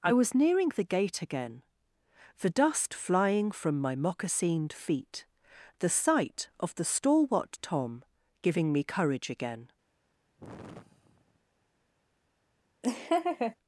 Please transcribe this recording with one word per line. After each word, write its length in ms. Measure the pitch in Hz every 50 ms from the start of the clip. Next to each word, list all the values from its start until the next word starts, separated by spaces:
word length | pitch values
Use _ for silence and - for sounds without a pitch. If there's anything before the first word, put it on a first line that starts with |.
| -
I 100 | 233 240
was 200 | 247 247 - -
nearing 360 | 262 294 330 359 381 370 311
the 140 | - - 190
gate 380 | - 190 180 202 190 - -
again, 400 | 165 - - 135 123 117 113 127 _ _ _ _ _ _ _ _ _ _ _ - - - _ -
the 100 | -
dust 460 | 185 - 254 277 320 294 - - - -
flying 580 | - - - 180 185 196 196 202 208 208 214
from 260 | - - - 165 147
my 180 | 143 139 131 131
moccasined 760 | 135 147 180 185 - - 175 - - 185 175 165 160 156 151
feet, 540 | - - - - 160 131 - _ - - - _ _ _ _ _ - - - - _ _
the 100 | - 170
sight 580 | - - - 311 320 277 160 - _ - - - _
of 160 | - - 180 -
the 100 | - 160
stalwart 720 | - - - - 269 294 320 302 262 226 185 - - - -
Tom 460 | - - 180 147 127 117 117 123 - _ _ _ _ _ _ _
giving 300 | - 175 165 175 160 156
me 100 | 147 143
courage 480 | 143 - - - 175 147 135 120 - -
again. 420 | 123 - 127 120 117 113 117 - _ _ _ _ _ _ _ _ _ _ _ _ _ _ - - - - - - - - - _ _ _ _ _ _ _ _ _ _ _ _ _ _ _ _ _ _ _ _ _ _ _ _ _ _ _ _ _ _ _ _ _ _ _ _ _ _ _ - 247 233 - - - 330 339 339 349 320 - 247 226 220 _ _